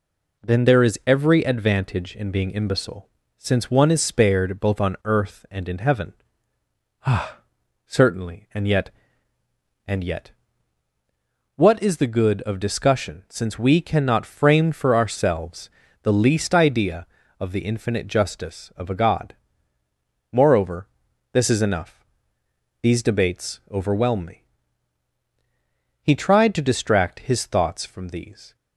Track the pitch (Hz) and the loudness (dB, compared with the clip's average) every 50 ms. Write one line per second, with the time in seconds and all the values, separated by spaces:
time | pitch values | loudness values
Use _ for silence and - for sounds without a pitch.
0 | _ _ _ _ _ _ _ _ - 107 117 120 123 123 127 123 123 113 - - | _ _ _ _ _ _ _ _ -2 0 0 2 4 4 6 6 4 2 0 -2
1 | _ 123 131 139 143 156 165 165 - 135 127 113 101 107 101 98 92 - - 92 | _ 0 0 2 4 2 2 2 2 0 -4 -2 0 0 0 0 -2 -4 -6 -8
2 | 90 87 - - 104 98 95 98 95 95 92 104 107 101 98 - - - - - | -8 -8 -12 -8 -8 -4 -2 -2 -4 -2 -4 -4 -4 -4 -4 -6 -6 -12 -14 -16
3 | - _ _ _ _ _ _ _ - - 131 123 110 - 127 131 143 156 165 151 | -18 _ _ _ _ _ _ _ -4 -2 -2 -2 0 0 2 2 4 4 2 0
4 | - - - - 110 101 98 95 92 92 98 98 - 107 104 - 101 95 92 - | -2 -4 0 2 2 2 2 0 0 -2 -4 -2 0 -2 0 0 -2 -2 -2 -4
5 | _ 107 110 107 104 101 - - - _ 98 98 90 90 90 92 110 143 139 110 | _ 0 0 0 0 -2 -10 -20 -20 _ -10 -8 -8 -6 -8 -4 -2 -2 -2 -2
6 | 82 98 - _ _ _ _ _ _ _ _ _ _ _ _ _ _ _ _ _ | -4 -10 -12 _ _ _ _ _ _ _ _ _ _ _ _ _ _ _ _ _
7 | _ 135 123 82 - - - _ _ _ _ _ _ _ _ _ _ _ - - | _ 0 0 0 -2 -8 -14 _ _ _ _ _ _ _ _ _ _ _ 2 4
8 | 131 117 85 92 90 87 85 - _ _ _ 104 101 101 101 95 92 - _ _ | 4 4 2 -4 -12 -12 -12 -16 _ _ _ -4 -2 0 0 0 0 -4 _ _
9 | _ _ _ _ _ _ _ _ _ _ _ _ _ _ _ _ _ - 101 95 | _ _ _ _ _ _ _ _ _ _ _ _ _ _ _ _ _ -6 -6 -4
10 | 90 85 82 - _ - _ _ _ _ _ _ _ _ _ _ _ _ _ _ | -4 -6 -8 -8 _ -16 _ _ _ _ _ _ _ _ _ _ _ _ _ _
11 | _ _ _ _ _ _ _ _ _ _ _ - 156 208 226 214 208 208 170 - | _ _ _ _ _ _ _ _ _ _ _ 4 4 4 4 4 0 -2 0 0
12 | 147 120 110 120 113 107 104 98 - 107 98 95 101 98 - - - 139 135 - | -2 0 0 2 2 2 0 -2 -4 -8 -6 -4 -6 -6 -6 0 2 2 2 2
13 | - - 76 87 _ _ - - 117 110 - - 113 131 147 175 165 - 156 156 | -4 -12 -14 -16 _ _ -10 -8 -6 -6 -6 0 2 2 2 2 0 0 0 0
14 | 139 131 117 107 - - - - 147 147 151 156 160 165 151 - - 131 120 113 | 2 2 0 0 -2 -6 -6 0 2 4 4 4 2 0 -2 -2 0 2 2 2
15 | 113 107 - - - 92 82 80 82 82 - - - - _ _ _ _ _ _ | 0 -2 -2 -2 0 0 0 -2 -6 -12 -14 -18 -20 -20 _ _ _ _ _ _
16 | _ 107 104 101 107 127 156 156 - - - 175 165 147 123 117 104 92 82 85 | _ 0 2 4 4 4 2 2 -2 0 2 4 4 4 2 0 -2 -2 -6 -10
17 | 85 _ _ _ _ _ _ _ 101 95 92 98 85 98 113 107 - 120 117 113 | -14 _ _ _ _ _ _ _ -10 -6 -6 -6 -4 -4 -6 -6 -6 -6 -6 -6
18 | - 101 - 110 101 92 - - 92 82 - - - - _ - 90 90 95 95 | -6 -2 0 0 0 0 -4 -12 -12 -12 -12 -18 -20 -20 _ -14 -8 -8 -4 0
19 | 113 110 95 - - - - _ _ _ _ _ _ _ _ _ _ _ _ _ | 0 0 0 0 -6 -16 -20 _ _ _ _ _ _ _ _ _ _ _ _ _
20 | _ _ _ _ _ _ - 120 135 151 135 104 98 90 87 87 98 _ _ _ | _ _ _ _ _ _ 2 4 4 6 4 4 2 -2 -8 -12 -14 _ _ _
21 | _ _ _ _ _ _ _ 127 120 - 120 104 110 104 92 82 76 - _ _ | _ _ _ _ _ _ _ 0 2 2 0 0 0 0 -2 -4 -6 -12 _ _
22 | _ _ _ _ _ _ _ _ _ _ _ _ _ _ _ _ - 117 120 120 | _ _ _ _ _ _ _ _ _ _ _ _ _ _ _ _ 0 0 0 2
23 | - 120 104 98 95 90 92 - - - - - _ _ 104 98 90 101 101 101 | 0 -2 0 2 0 0 -2 -6 -12 -14 -14 -16 _ _ -8 -6 -4 -2 -2 0
24 | 117 123 120 101 85 82 - _ _ _ _ _ _ _ _ _ _ _ _ _ | 0 -2 -2 -4 -6 -12 -16 _ _ _ _ _ _ _ _ _ _ _ _ _
25 | _ _ _ _ _ _ _ _ _ _ _ _ _ _ _ _ _ _ _ _ | _ _ _ _ _ _ _ _ _ _ _ _ _ _ _ _ _ _ _ _
26 | _ - 143 - - - 196 208 226 220 196 - 143 127 117 - - - 110 98 | _ 0 0 2 4 4 4 4 4 2 0 0 -2 -2 -2 -2 0 2 2 2
27 | 90 85 _ - - - 127 - - _ - 98 85 82 87 - - - _ 92 | 2 0 _ -12 -4 -4 -2 -2 -2 _ -2 -2 -2 -2 -4 -10 -16 -14 _ -14
28 | 92 90 87 90 90 101 101 - - - _ _ _ _ _ | -12 -12 -12 -12 -14 -14 -20 -20 -20 -20 _ _ _ _ _